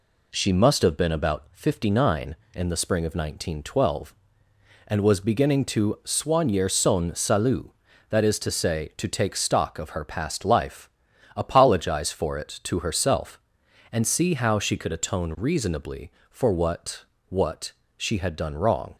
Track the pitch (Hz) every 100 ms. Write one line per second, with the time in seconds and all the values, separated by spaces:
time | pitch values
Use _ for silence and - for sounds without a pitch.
0 | _ _ _ - 101 92 127 - - 76
1 | 85 80 78 76 - - 156 - 104 104
2 | 135 76 64 - _ - 90 82 - 90
3 | 82 85 78 71 - 76 - 135 117 73
4 | - _ _ _ _ _ _ - - 104
5 | 101 95 117 104 139 139 127 113 107 -
6 | - - 147 160 151 98 95 - 151 95
7 | 85 - - 104 123 98 - _ _ -
8 | _ 110 107 101 - - 95 78 78 -
9 | 104 - 98 - - 117 76 - - -
10 | 76 - 78 - 92 113 69 - - _
11 | _ _ - - - 131 135 92 90 73
12 | 76 - 80 69 - - - 90 82 -
13 | 139 104 - - _ _ _ _ _ 117
14 | 113 - 175 143 120 107 - 104 95 82
15 | - 95 85 78 120 175 107 76 76 69
16 | 76 _ _ - 120 85 82 87 - -
17 | _ _ _ 92 80 - - _ _ _
18 | - 104 92 80 80 73 107 73 -